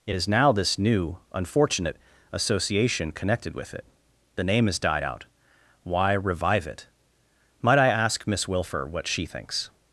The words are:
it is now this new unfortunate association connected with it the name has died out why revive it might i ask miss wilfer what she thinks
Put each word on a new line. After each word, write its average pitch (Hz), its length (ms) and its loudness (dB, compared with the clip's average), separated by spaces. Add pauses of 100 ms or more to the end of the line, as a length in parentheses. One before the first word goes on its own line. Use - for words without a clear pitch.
it 98 80 0
is 92 160 -2
now 127 240 6
this 98 260 0
new 98 400 2 (140)
unfortunate 95 640 0 (360)
association 98 800 0
connected 95 420 -4
with - 200 -10
it - 100 -12 (520)
the 92 80 -2
name 110 220 2
has 92 120 0
died 76 260 0
out 67 240 -8 (580)
why 90 300 2
revive 92 540 0
it - 200 -14 (760)
might 123 160 6
i 131 100 6
ask 110 400 0
miss 101 200 -2
wilfer 87 380 -2
what 80 220 -6
she 85 180 -2
thinks - 460 -8 (220)